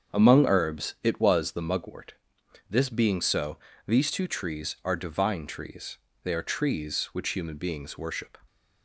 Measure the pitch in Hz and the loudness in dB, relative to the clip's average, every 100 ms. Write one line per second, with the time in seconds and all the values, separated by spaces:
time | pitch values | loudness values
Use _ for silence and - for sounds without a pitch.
0 | _ 104 110 131 143 95 80 76 - - | _ 6 8 8 6 4 2 -4 -10 -2
1 | 113 - 107 87 78 87 82 92 - - | -2 2 4 4 0 -6 -2 -4 -4 -16
2 | - - _ _ _ - _ 107 135 117 | -18 -20 _ _ _ -20 _ -2 0 2
3 | 110 95 - 87 73 73 - - - 120 | 2 2 -2 -2 -4 -8 -18 -16 0 0
4 | 147 - 185 - 90 78 78 - 90 87 | 2 -4 -4 -4 -6 -6 -8 -6 -4 -4
5 | 87 80 98 92 76 - 78 - - - | -4 0 0 -2 -8 -10 -12 -12 -14 -14
6 | _ _ 90 82 - - 147 90 76 - | _ _ -4 -4 -4 -2 -2 -2 -4 -6
7 | - - - 95 82 76 90 78 69 - | -6 -6 -4 -4 -6 -4 -4 -6 -8 -8
8 | 80 - - - _ _ _ _ | -6 -6 -10 -20 _ _ _ _